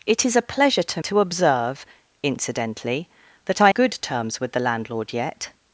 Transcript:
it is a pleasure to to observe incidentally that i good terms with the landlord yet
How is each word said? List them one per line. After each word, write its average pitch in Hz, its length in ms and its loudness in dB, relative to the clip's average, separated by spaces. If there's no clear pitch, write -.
it 226 180 0
is 240 100 0
a 240 60 4
pleasure 262 420 2
to - 180 -6
to 196 200 0
observe 151 680 0
incidentally 123 840 -4
that 185 140 -2
i 202 120 8
good 233 340 4
terms 113 360 -4
with 127 140 -6
the 123 60 0
landlord 113 560 -4
yet 123 360 -6